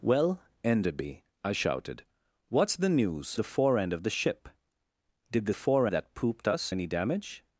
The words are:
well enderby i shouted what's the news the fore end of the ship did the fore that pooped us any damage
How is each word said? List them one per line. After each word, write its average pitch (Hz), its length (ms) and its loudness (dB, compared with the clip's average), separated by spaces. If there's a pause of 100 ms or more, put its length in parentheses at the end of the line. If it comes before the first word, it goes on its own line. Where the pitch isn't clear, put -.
well 156 380 2 (220)
enderby 85 600 0 (200)
i 101 80 -2
shouted 65 520 -2 (460)
what's 165 260 2
the 190 140 0
news 95 480 0
the 110 80 -2
fore 131 340 2
end 92 140 0
of 85 120 -4
the 107 60 0
ship - 380 -4 (840)
did 113 140 0
the 101 80 0
fore 135 340 2
that 90 280 -2
pooped - 340 -2
us - 240 -2
any 92 180 -2
damage 98 560 -4 (160)